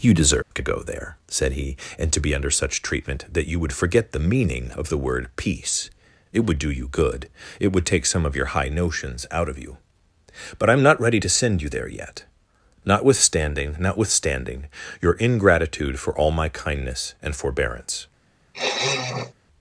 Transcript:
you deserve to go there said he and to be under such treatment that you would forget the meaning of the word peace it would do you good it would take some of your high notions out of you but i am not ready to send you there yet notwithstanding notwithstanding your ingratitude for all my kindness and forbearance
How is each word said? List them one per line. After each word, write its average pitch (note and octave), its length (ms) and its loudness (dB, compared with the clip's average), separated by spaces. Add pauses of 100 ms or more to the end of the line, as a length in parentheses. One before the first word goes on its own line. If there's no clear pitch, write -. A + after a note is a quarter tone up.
you A#2 140 8
deserve - 400 2
to - 80 -6
go - 180 -2
there - 460 -10
said C2+ 260 -2
he C2+ 240 -6 (220)
and D#2+ 120 0
to D2 80 2
be C#2+ 140 0
under C#2 160 -2
such - 320 -2
treatment - 500 -6
that D#2+ 140 0
you E2 140 -2
would D#2+ 140 -2
forget F#2 400 0
the D2 140 0
meaning C#2+ 440 0
of B1+ 200 -8
the D#2 80 0
word B1+ 380 -4
peace - 560 -4 (400)
it A2+ 100 2
would F#2+ 160 0
do D2 140 -2
you B1+ 160 -6
good C2+ 420 -2 (300)
it G2 140 2
would F2 120 2
take F2 200 0
some E2+ 200 0
of C#2+ 120 -2
your C2+ 80 0
high C#2 240 -2
notions D#2 600 -4
out E2+ 200 -2
of C#2 100 -10
you - 180 -16 (800)
but G#2+ 120 4
i A2+ 40 8
am C3+ 100 6
not D3 180 6
ready A#2 180 4
to G2+ 140 0
send G#2 320 2
you D2 80 -4
there A#1+ 180 -6
yet - 380 -14 (580)
notwithstanding D2+ 960 4
notwithstanding C#2+ 880 0 (320)
your E2+ 140 4
ingratitude E2+ 840 2
for - 160 -4
all D2+ 160 2
my D#2+ 200 0
kindness C2+ 720 -6
and C#2+ 120 -4
forbearance C2+ 720 -4 (1500)